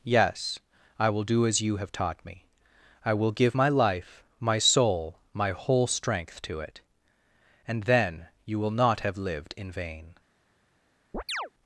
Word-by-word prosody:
Yes, - - +2 0.4
I 110 0 +3
will 105 0 -2
do 115 +2 +2
as 110 -1 +3
you 110 -1 -1
have 100 -1 -8
taught - - -5
me. - - -17 0.6
I 110 - +2
will 110 +1 +1
give 120 +3 +2
my 130 +1 +4
life, 110 -11 +1 0.2
my 110 -1 +1
soul, 95 - +4
my 100 -1 -1
whole 125 +6 +1
strength 105 -8 -3
to 80 - -7
it; 75 - -13 0.9
and 115 -1 -4
then 100 -9 +2 0.2
you 110 -1 -4
will 105 0 -1
not 115 -1 +3
have 100 -2 -3
lived 95 -4 -7
in 95 -4 -11
vain." 80 -1 -10
105 Hz, 155 wpm, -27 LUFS, 90-115 Hz, 0.9 s, my